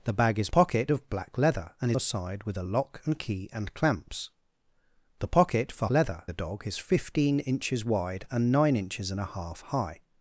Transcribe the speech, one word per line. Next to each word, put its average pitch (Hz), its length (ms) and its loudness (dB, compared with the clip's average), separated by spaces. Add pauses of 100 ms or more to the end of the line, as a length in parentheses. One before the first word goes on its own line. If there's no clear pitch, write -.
The 113 100 -2
bag 110 260 2
is 104 120 0
pocket 147 420 2
of 143 200 -2
black - 280 -6
leather, 123 420 0
and 120 120 0
the 110 80 0
side 95 440 -2
with 95 140 -4
a 90 60 -4
lock 110 400 -2
and 156 140 0
key 98 340 -4
and 107 220 -6
clamps. - 560 -2 (880)
The 101 80 -2
pocket 151 420 4
for - 200 -4
leather 127 380 0
the 87 80 -8
dog 87 340 -6
is 104 100 -4
fifteen 143 640 0
inches 127 460 -2
wide 92 440 -2
and 120 220 2
nine 143 240 6
inches 95 340 -4
and 95 120 -4
a 98 40 -2
half 87 360 -8
high. 92 400 -4 (200)